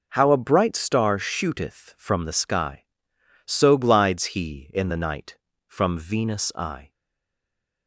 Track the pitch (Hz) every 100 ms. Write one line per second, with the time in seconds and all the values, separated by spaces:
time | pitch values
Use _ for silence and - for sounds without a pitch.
0 | _ 123 139 139 117 160 220 - - 135
1 | 107 101 - - 185 - 78 - - _
2 | - 95 78 - - 95 76 69 _ _
3 | _ _ _ _ - - 143 139 123 107
4 | 101 90 - 98 80 71 71 98 92 85
5 | 82 71 - - _ _ _ - 92 85
6 | 80 107 113 104 - - 82 67 71 _
7 | _ _ _ _ _ _ _ _